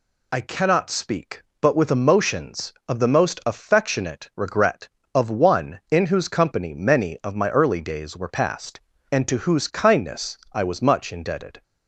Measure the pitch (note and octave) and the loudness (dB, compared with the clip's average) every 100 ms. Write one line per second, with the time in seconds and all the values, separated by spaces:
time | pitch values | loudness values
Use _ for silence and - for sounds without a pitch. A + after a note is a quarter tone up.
0 | _ _ _ C3 - - F#3+ F3 - - | _ _ _ -6 -6 -2 2 2 0 -10
1 | - G#2 - - _ _ D3 D#3 D3+ C3 | -6 -6 -6 -18 _ _ 2 4 2 4
2 | C3 G3 - F2 C2+ A#1+ - _ - A#2+ | 4 4 2 -4 -10 -12 -14 _ -6 0
3 | A#2+ D3 F3 - - - - G#3 G#3+ - | 4 4 2 0 -4 -6 2 2 2 -6
4 | F2+ D2+ - - G2 G#2 G2+ - - _ | -6 -10 -18 -8 -4 2 2 0 -20 _
5 | _ C3+ A2+ A2 F3 A#2+ C#2+ G2 _ D#3+ | _ 0 0 4 4 4 -2 -14 _ 0
6 | F#3 F#3+ E3 - E3 - F2 D2 G2+ C#3+ | 2 0 0 0 0 0 -6 -4 2 2
7 | F2+ D#2 G2+ G2+ G2+ C3 D3+ F2 D#2+ D#2 | 0 -6 -8 -4 0 2 0 -2 -6 -8
8 | D#2 F2 F2+ - G2+ - - - _ _ | -10 -10 -8 -4 -4 -4 -14 -18 _ _
9 | _ C3+ C3 B2 F3 D#3 - - A3 F#3+ | _ -2 0 -2 0 -2 -2 2 4 4
10 | E2 A1+ - - - - F#2 F2 B2+ B2 | 0 -10 -12 -12 -10 -4 -2 0 2 2
11 | - E2+ E2+ D2+ - - _ _ | -2 -10 -8 -8 -10 -20 _ _